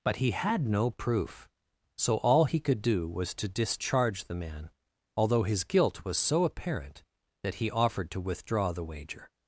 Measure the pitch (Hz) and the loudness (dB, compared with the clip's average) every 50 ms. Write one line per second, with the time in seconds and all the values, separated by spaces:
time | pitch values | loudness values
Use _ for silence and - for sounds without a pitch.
0 | _ 107 107 - 131 123 95 - - 196 233 180 143 110 104 101 113 123 - - | _ -2 -2 0 0 -2 0 0 -2 -2 0 0 0 2 2 2 2 0 -2 -4
1 | - 120 120 107 82 - - - - - _ _ _ _ _ _ _ _ _ - | -2 0 0 0 -2 -2 -8 -18 -20 -20 _ _ _ _ _ _ _ _ _ -4
2 | - - 113 - - 120 131 156 160 - - 156 - - 127 107 101 120 107 95 | 0 0 0 2 4 6 6 6 6 4 2 0 2 0 0 2 2 2 2 2
3 | 85 82 87 92 92 - - - - 101 92 - 113 - - - - - - 131 | 0 -2 -2 -4 -4 -4 -4 -6 -6 -4 -2 -2 -2 -2 -2 -6 -4 0 2 2
4 | 123 117 98 - - - 87 87 85 80 78 76 78 80 _ _ _ _ _ _ | 2 2 -2 -6 -8 -6 -6 -6 -4 -6 -8 -10 -10 -12 _ _ _ _ _ _
5 | _ _ _ 113 110 110 120 117 104 95 107 92 - - - 190 156 101 - - | _ _ _ 2 2 4 4 2 2 2 0 -2 -2 2 2 4 4 4 0 -4
6 | - 95 90 - - - 147 170 180 156 - - - 180 151 92 69 71 71 - | -6 -4 -2 -2 0 2 2 2 2 0 -2 -4 -6 -4 -4 -4 -6 -10 -16 -18
7 | _ _ _ _ _ _ _ _ - 98 - - 113 107 - 113 117 113 - - | _ _ _ _ _ _ _ _ -6 -6 -4 -2 -4 -2 2 2 2 2 2 -2
8 | 90 85 - 98 90 95 87 - - - 113 107 98 90 87 87 82 80 78 76 | -6 -4 -4 -4 -2 -2 -4 -4 -4 -2 0 2 2 0 0 -4 -6 -6 -8 -10
9 | 73 - - - - - _ _ _ | -10 -12 -12 -14 -14 -20 _ _ _